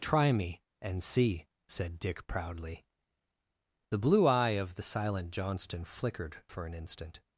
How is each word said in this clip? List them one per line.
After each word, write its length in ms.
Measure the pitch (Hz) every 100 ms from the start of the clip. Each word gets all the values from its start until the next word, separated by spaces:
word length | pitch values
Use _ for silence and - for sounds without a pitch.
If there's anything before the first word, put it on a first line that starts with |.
"Try 300 | - 156 147
me, 320 | 117 87 82 _ _
and 220 | 98 92
see," 420 | - - 123 85 - _ -
said 320 | - 87 85
Dick 260 | 95 85 -
proudly. 560 | 92 85 85 82 82 _ _ _ _ _ _ _ _ _ _ _
The 100 | 107
blue 300 | 120 208 160
eye 260 | 123 120
of 200 | 104 92
the 80 | 90
silent 480 | - 110 104 98 87
Johnston 520 | 92 95 95 - 87
flickered 540 | 85 - 123 - 80 - _
for 180 | -
an 100 | 82
instant. 440 | 85 82 - 85 - _